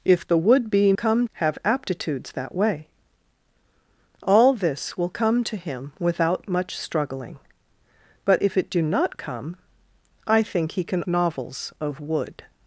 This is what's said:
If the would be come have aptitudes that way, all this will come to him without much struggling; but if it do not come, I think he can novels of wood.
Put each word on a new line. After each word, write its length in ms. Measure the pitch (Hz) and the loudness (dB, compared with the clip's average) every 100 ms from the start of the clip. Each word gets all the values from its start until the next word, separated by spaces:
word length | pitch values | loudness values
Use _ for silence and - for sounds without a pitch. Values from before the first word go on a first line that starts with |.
If 240 | - 180 - | 4 2 4
the 100 | 170 | 2
would 320 | 175 262 226 | 6 4 4
be 220 | 202 202 | 4 4
come 360 | 196 226 233 240 | 4 2 0 0
have 260 | - 156 - | 0 -2 0
aptitudes 680 | 196 269 - 175 - 139 - | -2 -2 -2 -4 -4 -4 -6
that 220 | - 131 | -8 -6
way, 320 | 180 214 151 151 _ _ _ _ _ _ _ _ _ _ _ _ _ | 0 0 -2 -8 _ _ _ _ _ _ _ _ _ _ _ _ _
all 320 | - 202 247 | 2 6 6
this 420 | 240 175 139 - - | 4 -2 -2 -8 -4
will 120 | 175 | -4
come 360 | - 220 240 | 0 0 0
to 120 | 233 202 | -2 -6
him 360 | 170 131 139 _ | -6 -6 -8 _
without 500 | 175 170 165 185 - | -2 2 0 0 -2
much 280 | 180 180 - | -4 -4 -10
struggling; 640 | - 160 147 135 120 - _ _ _ _ _ _ _ _ | -4 -2 -2 -6 -10 -14 _ _ _ _ _ _ _ _
but 160 | - 190 | 2 4
if 140 | 196 196 | 4 0
it 140 | - | 0
do 120 | 175 | 0
not 340 | 156 208 349 - | 2 0 0 -4
come, 400 | - 120 139 180 _ _ _ _ _ _ - | -8 -8 -8 -12 _ _ _ _ _ _ 0
I 160 | 220 | 0
think 300 | 214 180 160 | 2 -2 -2
he 120 | - | -4
can 200 | 175 - - | -2 -2 0
novels 680 | 175 175 143 120 131 - _ | 0 0 -2 -8 -10 -14 _
of 200 | 151 139 | -6 -6
wood. 440 | 151 156 92 - - _ | -4 -2 -2 -8 -20 _